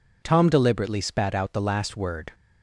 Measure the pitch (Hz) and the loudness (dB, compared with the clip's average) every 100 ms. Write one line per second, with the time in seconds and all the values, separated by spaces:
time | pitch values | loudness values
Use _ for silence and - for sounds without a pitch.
0 | _ _ - 165 175 147 123 107 101 104 | _ _ 0 4 6 4 4 2 -2 -4
1 | - - 98 98 95 107 101 101 98 110 | -4 -2 -2 -2 -4 -4 -2 -2 -4 -6
2 | 92 82 76 - _ _ | -6 -6 -12 -20 _ _